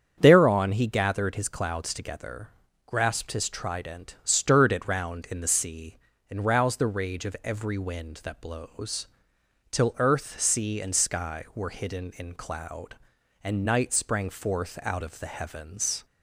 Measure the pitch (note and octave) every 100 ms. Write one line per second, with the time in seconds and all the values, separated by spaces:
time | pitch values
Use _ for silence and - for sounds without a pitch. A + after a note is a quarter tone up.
0 | _ _ C#3 F3+ D3 G2+ G2 G#2 A#2 A2
1 | G2 G2 G2 G#2 G2+ - F2+ E2 - -
2 | - D2 B1 B1 A2+ _ _ _ _ A#2
3 | A2+ - - - - - G2+ F2 F2 E2+
4 | F2 - - - - C#3 B2+ F2+ - F#2+
5 | F2 E2+ - F2+ E2 - F2+ D#2+ D#2+ -
6 | _ _ _ G2+ G#2 A#2+ B2+ - A#2+ G2
7 | F#2 F#2 G2+ - - G#2+ G#2+ G2+ F#2 E2+
8 | E2 D#2 - - D#2+ E2 D#2+ - G#2+ -
9 | - _ _ _ _ _ _ - A#2 -
10 | B2+ D3 - - - - G#2+ G#2+ F#2+ -
11 | - F2 E2+ D#2+ - A2+ F#2 - G2 F#2
12 | F2+ - F2 F2+ - D#2+ E2 D#2+ - -
13 | _ _ _ _ F#2+ G#2 G2 A#2+ B2 -
14 | - G#2+ F#2+ - A2 F#2 F2 - G#2+ F#2
15 | E2 - E2 - E2 D#2+ D#2 G2 - -
16 | - _